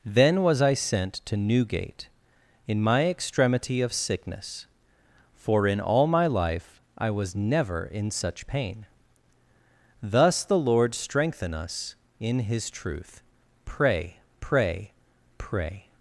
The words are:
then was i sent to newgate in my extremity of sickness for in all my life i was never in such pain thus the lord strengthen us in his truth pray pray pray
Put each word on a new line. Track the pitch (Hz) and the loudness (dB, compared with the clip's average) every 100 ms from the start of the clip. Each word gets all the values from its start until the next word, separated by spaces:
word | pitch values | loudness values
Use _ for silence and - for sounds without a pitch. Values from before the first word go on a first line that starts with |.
then | 107 104 139 185 | 2 4 6 6
was | 180 139 | 2 4
i | 139 | 2
sent | 135 - 101 92 - | 2 0 -2 -2 -6
to | - 104 | -4 -2
newgate | 101 120 110 87 92 - - _ _ _ _ _ - | 2 2 2 -4 -6 -12 -20 _ _ _ _ _ -4
in | 107 | 0
my | 107 123 170 | 2 2 2
extremity | 175 - - 127 123 - 127 | -2 -4 2 4 2 0 -2
of | 123 | -2
sickness | - - 92 - 92 - - - _ _ _ _ _ _ _ | -4 -4 -4 -6 -12 -12 -16 -18 _ _ _ _ _ _ _
for | - 107 101 | 0 4 4
in | 101 | 2
all | 90 117 151 | 2 2 4
my | 165 170 | 2 2
life | 107 85 82 - _ _ - | 2 0 -2 -6 _ _ -6
i | 110 | -4
was | 104 98 | -2 -4
never | 101 104 156 110 85 | -2 0 0 0 -4
in | - 104 104 | -6 -4 -4
such | - 90 - | -2 -4 -6
pain | - 139 120 110 104 _ _ _ _ _ _ _ _ _ _ _ | -6 -4 -4 -8 -16 _ _ _ _ _ _ _ _ _ _ _
thus | 107 117 170 170 | 0 4 4 2
the | - 190 | 0 0
lord | 131 117 120 | 4 4 2
strengthen | 113 - 139 160 - 90 | -2 -4 0 0 -2 -6
us | 80 82 - - - _ _ | -6 -8 -10 -12 -16 _ _
in | 110 127 | -4 -2
his | 104 113 - | -2 -4 -6
truth | - 92 76 - - _ _ _ _ | -8 -8 -8 -12 -20 _ _ _ _
pray | - - 143 87 85 - _ _ | -14 0 2 2 -4 -14 _ _
pray | - 139 98 85 101 _ _ _ _ _ | -2 0 0 -2 -10 _ _ _ _ _
pray | - 104 80 98 _ _ | -6 -4 -4 -8 _ _